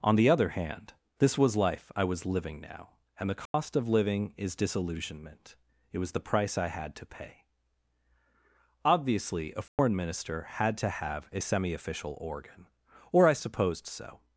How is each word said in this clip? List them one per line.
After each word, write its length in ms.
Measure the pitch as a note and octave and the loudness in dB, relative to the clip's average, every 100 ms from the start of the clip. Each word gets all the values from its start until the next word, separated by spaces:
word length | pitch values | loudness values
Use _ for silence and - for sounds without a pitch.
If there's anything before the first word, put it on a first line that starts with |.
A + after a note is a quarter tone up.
On 120 | G#2+ | 4
the 140 | G#2+ A#2+ | 6 6
other 200 | D#3+ F#2 | 6 2
hand, 440 | - D#2+ - - _ _ _ | -2 -6 -8 -14 _ _ _
this 180 | C#3 - | 2 6
was 200 | C3+ G#2 | 4 4
life 340 | F#2+ E2 - | 2 0 -8
I 120 | - | -2
was 200 | F#2 F2+ | 0 0
living 360 | F2+ F#2 D#2+ D2+ | -2 -2 -2 -10
now 300 | - D#2+ - _ _ - | -14 -16 -16 _ _ -6
and 100 | G2 | -4
the 60 | |
cost 400 | G2 - D3+ - | -4 -4 -4 0
of 140 | D3 A#2 | -2 4
living 440 | A2+ G2+ G2+ G2+ - | 4 4 0 -2 -4
is 180 | G2 | -6
disillusionment; 1000 | - G2+ G2 F2+ E2 - D#2 D#2+ - - - _ _ _ | -2 -2 0 -2 -4 -8 -12 -16 -20 -20 -20 _ _ _
it 60 | F#2+ | -6
was 160 | F#2 | -4
the 80 | - | -4
price 360 | - G#2+ G#2 - | 0 0 0 -2
I 100 | F2 | -4
had 280 | E2+ D#2 | -4 -10
to 100 | - | -12
pay. 380 | - - - - _ _ _ _ _ _ _ _ _ _ _ _ _ _ | -18 -14 -16 -16 _ _ _ _ _ _ _ _ _ _ _ _ _ _
Obviously, 640 | D3 E3+ C3 G#2 - F2 D#2 | 4 4 4 0 0 -6 -4
a 60 | - | -8
Foreign 320 | - - C3+ | -6 0 2
Minister 500 | F#2+ E2+ - - D#2+ | 2 -2 -6 -6 -8
had 340 | - - A2 A2 | -8 -2 -2 0
to 120 | G#2 | -4
have 380 | - D2+ D2 - | -4 -6 -6 -6
a 80 | G2 | -8
semi 340 | - G2+ F#2 | -2 0 0
official 420 | D#2+ - D#2+ D2+ C#2+ | -4 -6 -8 -8 -8
organ, 480 | D#2+ D2 - - F2+ _ _ - - | -8 -10 -12 -20 -20 _ _ -20 2
or 140 | F3 E3+ | 6 6
I 80 | |
supposed 540 | C#3+ A2+ - F#2+ E2 - | 6 -4 0 0 0 -10
so... 320 | - - - _ | -14 -14 -18 _